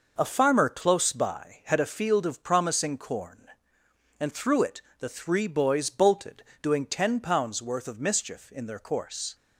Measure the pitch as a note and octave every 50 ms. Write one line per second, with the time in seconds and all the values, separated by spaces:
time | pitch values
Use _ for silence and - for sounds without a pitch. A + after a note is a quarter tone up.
0 | _ _ _ - D3+ - - - C4 C#4+ C#4 A3+ D#3 B2 - - - E3+ F#3 E3+
1 | - - - B2 B2 G2+ D#2+ D2 - - - - _ - D#3 D3+ C#3+ - - -
2 | G#3+ A3 G#3+ G3+ E3+ E3+ C3 - _ - F3 F3+ F3 E3+ D3+ - - D3 C#3+ B2+
3 | - - C3 G#2+ F2+ E2+ - _ _ - - _ _ _ _ _ _ _ _ _
4 | _ _ _ _ D3+ D3 - - - A#3+ D4 C4+ D3+ F#2 - - _ _ _ _
5 | - A#2+ - - - E3 E3+ G3 G#3+ G3+ D3 D3 C#3 C3+ C#3 D3+ C#3+ - _ -
6 | F#3+ G3+ G3 G3 - - - - - _ - _ - D3+ D3 C#3+ C#3 _ - -
7 | F#3 G#3+ A#3+ A#3+ A#3 E3+ F3+ D#3 B2+ A2+ G#2 - A#2+ A#2+ B2 B2+ - C#3 A2+ G#2
8 | C3+ G3 G#3 - - - - - - - - C3+ A#2 A2 G#2+ G2+ _ - D3+ A#2
9 | - - - - - - - _ _ _ _